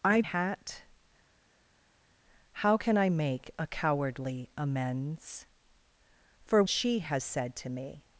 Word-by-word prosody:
I 205 +4 +7
hat: 185 -3 -2 1.8
how 210 +1 +6
can 225 0 +2
I 195 -2 +5
make 150 -7 -1
a 160 - -3
cowardly 135 -5 -2
amends 135 +1 -4 1.0
For 210 -2 +7
she 240 +3 +2
has 150 - -2
said 125 -1 -3
to 130 - -8
me? 135 +3 -9
150 Hz, 110 wpm, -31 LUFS, 130-195 Hz, 1.8 s, I